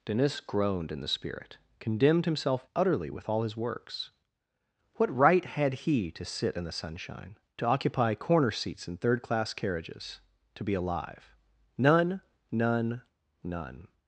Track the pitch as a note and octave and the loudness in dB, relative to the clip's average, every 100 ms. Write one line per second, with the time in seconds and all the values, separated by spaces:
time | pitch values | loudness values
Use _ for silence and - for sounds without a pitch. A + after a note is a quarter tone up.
0 | - G#2+ C#3+ - - G2+ G2+ F#2 D#2+ D2+ | -2 0 0 0 -2 0 2 0 -4 -6
1 | C#2 - D#2+ - - - _ _ A#2 G#2+ | -4 -4 -6 -8 -12 -20 _ _ -4 4
2 | C3+ E3+ E3+ D3+ C#3+ C3 - - F#3+ B2 | 6 6 2 -2 0 -2 -2 0 2 0
3 | D2+ - - A2 A2+ G#2+ A#2 - - - | -2 -8 -4 -2 -2 -4 -6 -6 -10 -12
4 | - _ _ _ _ _ _ _ _ - | -12 _ _ _ _ _ _ _ _ -2
5 | A3+ B2+ C#3+ F3+ - D3+ C#3+ C3 - C3+ | -2 6 6 6 2 0 0 0 0 2
6 | F2 - F2+ - A2 - E2 - E2 E2 | 0 -6 -10 -2 -2 -2 -6 -6 -8 -10
7 | - - F2+ - _ - A#2 C3+ C#3+ - | -10 -12 -14 -18 _ -4 0 0 0 2
8 | A#2 G#2+ - E3+ B2 - - - - F2+ | 2 0 2 4 4 0 -8 -8 -10 -2
9 | B2 A#2+ - A2+ A2 - G#2 E2+ D#2+ - | 0 0 0 -2 -2 -4 -4 -4 -6 -14
10 | - - _ _ _ - G#2 F#2+ F2+ F2 | -14 -16 _ _ _ -8 -2 0 0 -4
11 | - - - _ _ _ _ - C3+ E3 | -6 -14 -20 _ _ _ _ 2 6 6
12 | F3 F#3+ _ _ _ A2+ A#2 A#2 A2+ A#2 | 4 -2 _ _ _ 0 2 2 0 -4
13 | _ _ _ _ F2+ F2 C#2+ C2 F2+ _ | _ _ _ _ -8 -6 -8 -14 -20 _